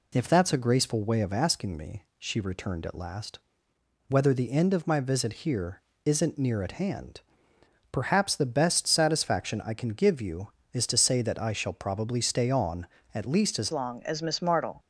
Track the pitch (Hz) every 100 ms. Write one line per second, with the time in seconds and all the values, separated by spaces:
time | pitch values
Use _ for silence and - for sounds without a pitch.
0 | _ 127 - 170 180 139 120 127 - 113
1 | 104 113 95 101 170 - 101 85 76 101
2 | _ _ - 117 95 92 104 87 - -
3 | 90 95 - - _ _ _ _ _ _
4 | _ 135 139 127 120 139 185 185 156 151
5 | 131 135 113 - 160 117 87 92 _ _
6 | - 151 165 - 127 113 92 - 196 92
7 | 62 - _ _ _ _ _ _ _ 139
8 | 123 190 196 - 135 127 170 - - -
9 | 156 156 - 95 - 107 107 110 120 107
10 | 202 147 101 82 104 _ _ 127 - 120
11 | - 127 110 - 113 98 101 87 98 98
12 | 110 123 117 - 123 135 90 87 90 _
13 | _ 113 104 180 208 - 104 151 123 120
14 | - 156 160 147 170 165 123 -